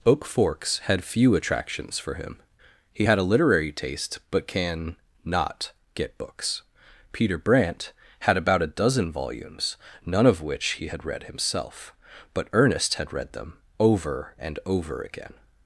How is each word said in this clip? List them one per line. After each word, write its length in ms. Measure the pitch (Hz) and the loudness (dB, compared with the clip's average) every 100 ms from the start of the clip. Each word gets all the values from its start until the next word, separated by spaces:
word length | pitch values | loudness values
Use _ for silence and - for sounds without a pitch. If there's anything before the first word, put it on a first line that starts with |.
Oak 220 | 117 120 | 6 4
Forks 540 | - - 92 73 - - | 0 0 0 0 -4 -4
had 180 | - 95 | 0 -2
few 320 | - 110 127 | 0 4 6
attractions 640 | 87 - 62 - - - - | 4 2 -4 -4 -10 -8 -8
for 160 | - | -8
him. 220 | - - - _ _ _ _ _ | -8 -8 -12 _ _ _ _ _
He 120 | - | 0
had 140 | 110 104 | 2 4
a 60 | |
literary 480 | 92 117 160 90 78 | 4 4 4 4 2
taste, 480 | - 67 82 - - _ | -6 -8 -6 -8 -10 _
but 180 | 95 - | -4 -2
can 480 | 101 87 82 82 85 _ _ 82 | -4 -2 -4 -8 -10 _ _ -4
not 460 | 90 73 - - _ _ | -2 -2 -6 -12 _ _
get 240 | - - _ | -8 -8 _
books. 440 | - - - - _ _ - - _ | -14 -8 -8 -8 _ _ -20 -20 _
Peter 260 | - 110 82 | -2 0 0
Brant 540 | - 127 87 - - _ - _ | 4 4 4 -4 -14 _ -20 _
had 180 | - 92 | 2 2
about 240 | 82 92 | 2 2
a 60 | 78 | 0
dozen 440 | - 110 135 85 | 0 0 2 -2
volumes, 640 | 71 64 60 - - - - - - - | -4 -8 -8 -14 -8 -8 -8 -20 -12 -2
none 200 | 92 123 | 4 4
of 160 | 87 | 4
which 300 | 78 69 - | -2 -4 -4
he 160 | - 78 | -6 -8
had 160 | 80 | -8
read 200 | 78 - | -8 -8
himself, 680 | - - - 90 - - - _ - - - | -10 -6 -4 -4 -8 -14 -20 _ -20 -20 -6
but 140 | - - | -6 0
Ernest 420 | 104 131 76 - | 4 6 4 -2
had 180 | - 78 | -4 -4
read 200 | 71 65 | -6 -6
them 240 | - 55 - _ - | -10 -14 -18 _ 2
over 540 | 110 104 76 65 - - | 4 4 0 -6 -10 -12
and 220 | 78 73 | -10 -8
over 360 | 92 95 76 64 | -2 -2 -2 -8
again. 320 | - - - - _ _ | -10 -12 -16 -20 _ _